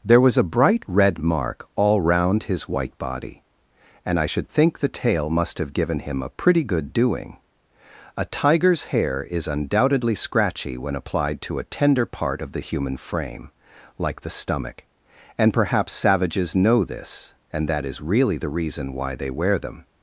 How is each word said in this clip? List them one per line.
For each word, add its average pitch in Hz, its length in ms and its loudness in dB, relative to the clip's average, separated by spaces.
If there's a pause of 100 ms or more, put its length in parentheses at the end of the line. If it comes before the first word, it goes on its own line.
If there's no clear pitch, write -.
There 117 180 8
was 127 140 4
a 123 80 4
bright 131 440 2
red 98 320 4
mark 76 560 -2
all 104 260 4
round 87 420 2
his 90 240 -4
white 69 300 -4
body, 64 460 -10 (600)
and 87 160 0
I 78 60 2
should 78 240 -2
think 160 320 2
the 143 80 -2
tail 82 420 -2
must 85 300 -2
have 71 140 -4
given 80 260 0
him 67 240 -4
a 65 60 -6
pretty 170 340 2
good 85 300 -2
doing. 101 440 -2 (760)
A - 80 -4
tiger's 165 640 2
hair 71 380 0
is 85 260 -4
undoubtedly 110 640 0
scratchy 95 640 -2
when 69 180 -4
applied 73 480 -2
to 71 160 -4
a 65 60 -6
tender 139 400 2
part - 360 -4
of 71 120 -8
the 76 80 -4
human 69 340 -4
frame, 65 560 -8 (460)
like 76 240 -4
the - 80 -8
stomach; - 560 -4 (520)
and 110 160 4
perhaps 107 380 0
savages 92 640 0
know 101 300 4
this, - 480 -12 (180)
and 78 160 -2
that 76 180 -2
is 67 140 -8
really 95 380 2
the 73 120 -4
reason 73 440 -4
why 65 240 -4
they 69 120 -4
wear 85 300 0
them. 69 240 -10 (200)